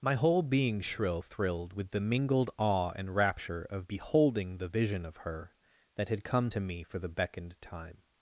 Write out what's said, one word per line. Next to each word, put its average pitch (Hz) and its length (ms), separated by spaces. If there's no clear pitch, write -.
My 135 120
whole 165 300
being 131 360
shrill 90 420
thrilled 87 520
with 98 180
the 104 80
mingled 127 580
awe 95 380
and 95 180
rapture 95 500
of 98 220
beholding 104 720
the 90 120
Vision 101 360
of 82 120
her 80 380
that 101 120
had 101 160
come 123 260
to 110 100
me 87 240
for - 160
the 85 100
beckoned 87 520
time. 82 420